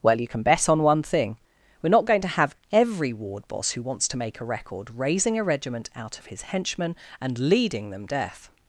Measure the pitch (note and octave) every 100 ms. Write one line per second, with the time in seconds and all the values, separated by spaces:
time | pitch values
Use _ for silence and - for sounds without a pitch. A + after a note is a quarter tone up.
0 | A2 A2+ A#2+ A2+ A2 E3 - D#3 D3+ D#3
1 | D3 E3+ G#2 - _ _ _ _ E3 G3+
2 | A3 G#3+ F#3 - D3 - _ G#3+ A#3+ G3
3 | C3+ A2 G#2 G2+ - G#2+ - - A#2+ C3
4 | - B2+ A2+ - A#2 A2+ - F#2+ G#2+ A#2
5 | C3+ F#3 A3+ A3+ G3+ C#3+ C3+ A#2+ - B2+
6 | A2 - - F#2 - F#3+ F#3+ - E3+ E3+
7 | - - C3 A#2+ C#3 A3 A3+ A2 G#2 F#2+
8 | G2+ C#3 G2 - - _